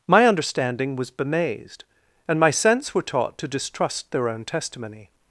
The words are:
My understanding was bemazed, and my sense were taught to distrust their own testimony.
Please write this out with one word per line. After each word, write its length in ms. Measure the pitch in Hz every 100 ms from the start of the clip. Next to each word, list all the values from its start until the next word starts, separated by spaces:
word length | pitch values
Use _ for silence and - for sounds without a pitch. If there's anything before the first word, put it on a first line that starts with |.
| -
My 180 | 190
understanding 680 | 240 185 143 - 127 120 135
was 160 | 131 123
bemazed, 720 | - 139 160 160 107 - - - _ _ _ -
and 120 | 160
my 120 | 160
sense 440 | - 220 240 -
were 60 | 190
taught 360 | - 135 113 -
to 100 | 143
distrust 640 | 135 - - 170 - -
their 180 | 147 120
own 160 | 113
testimony. 680 | 113 165 - 127 110 107 101 _ _